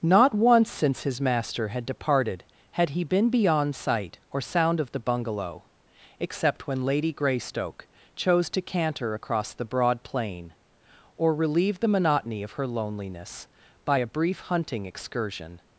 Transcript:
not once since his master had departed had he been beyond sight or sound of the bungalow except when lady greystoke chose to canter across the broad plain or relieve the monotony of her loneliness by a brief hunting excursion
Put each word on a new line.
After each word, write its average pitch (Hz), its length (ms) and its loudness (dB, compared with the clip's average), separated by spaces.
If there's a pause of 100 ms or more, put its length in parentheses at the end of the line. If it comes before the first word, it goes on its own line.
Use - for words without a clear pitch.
not 196 300 6
once 226 380 6
since - 320 0
his 127 180 -2
master 120 460 0
had 120 180 -4
departed 127 580 0 (280)
had 175 200 0
he 170 120 -2
been 190 260 2
beyond 160 460 2
sight 110 420 -2 (140)
or 139 100 -2
sound 165 380 0
of 139 140 -4
the 131 60 -4
bungalow 110 680 -2 (520)
except - 460 -2
when 131 200 -2
lady 147 280 0
greystoke 123 720 -4 (300)
chose 175 360 2
to 180 120 -2
canter 151 500 -2
across 107 400 -2
the 120 120 -6
broad 123 360 2
plain 92 540 -6 (600)
or 160 180 2
relieve 165 460 0
the 233 60 2
monotony 151 540 2
of 104 120 -8
her 139 120 -4
loneliness 104 840 -6 (380)
by 143 140 2
a 123 80 0
brief 165 340 -2
hunting 147 460 -4
excursion 90 760 -8 (180)